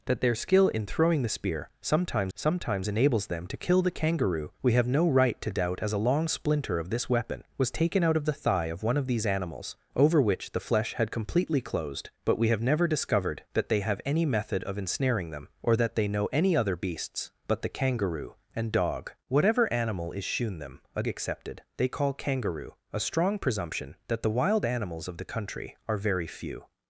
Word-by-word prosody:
That 125 -3 0
their 125 -1 +4
skill 190 - +5
in 110 -2 -3
throwing 160 - +3
the 120 - -1
spear 80 -8 -3
sometimes 120 - 0
sometimes 120 - -1
enables 110 0 +3
them 85 -1 -5
to - - -6
kill 180 +1 +3
the 180 - +2
kangaroo 130 - 0
we 125 -3 +4
have 120 -1 +5
no 145 +8 +3
right 130 -5 +4
to - - -2
doubt, 90 -2 -2
as 105 0 -1
a 105 0 0
long 145 +7 +2
splinter 150 - 0
of 85 +2 -5
this 120 +2 -2
weapon 120 -1 0 0.2
was 130 -3 +2
taken 170 +2 +2
out 160 -1 +4
of 155 - +1
the 150 -2 -1
thigh 90 -4 +1
of 80 +5 -6
one 115 +4 +2
of 140 -2 0
these 115 -3 0
animals, 95 -5 -3 0.2
over 150 +3 +6
which 100 -6 0
the - - -1
flesh 110 +1 0
had 115 -3 0
completely 145 - 0
closed; 75 - -5
but - - +2
we 115 0 +3
have 115 -1 +2
never 150 +8 +3
discovered 100 - 0
that - - +1
they 105 - +3
have 100 0 -1
any 160 +4 +2
method 110 -7 0
of 95 +1 -5
ensnaring 100 - 0
them, 75 0 -9
or 115 -1 +4
that 115 0 0
they 110 -2 +2
know 105 0 0
any 170 +4 +3
other 100 -9 +2
beasts 85 -1 -4 0.2
but - - 0
the - - -1
kangaroo 100 - -2 0.2
and 115 0 -2
dog. - - 0 0.2
Whatever 220 - +4
animal 110 -8 -1
is 100 -1 -5
shewn 105 -8 -2
them, 70 -2 -12
a - - -1
excepted, - - -5
they 130 - +2
call 140 +1 -1
kangaroo: 130 - -3 0.2
a - - -2
strong 190 +5 +1
presumption 85 - -3
that 115 -1 -2
the 110 -1 +2
wild 200 - +3
animals 95 -9 -3
of 85 -2 -8
the - - -8
country 110 -3 -6
are 110 -1 0
very 95 -4 0
few. - - -9
115 Hz, 210 wpm, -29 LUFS, 95-145 Hz, 0.2 s, over